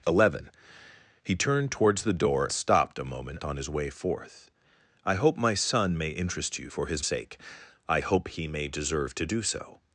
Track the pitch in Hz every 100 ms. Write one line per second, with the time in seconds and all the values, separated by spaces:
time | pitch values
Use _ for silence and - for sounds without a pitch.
0 | - 85 107 - - _ - - - -
1 | - _ - 90 - 143 139 - 107 101
2 | 110 87 71 69 69 - - 95 64 -
3 | 67 64 64 71 73 71 67 76 73 -
4 | 92 - - - - _ _ _ _ _
5 | - 95 147 135 117 101 - 123 98 82
6 | 80 78 90 73 67 - 67 - 76 78
7 | - 62 - - - - - _ - 80
8 | - 95 - - 80 76 73 76 76 78
9 | 67 - 80 113 104 - - - _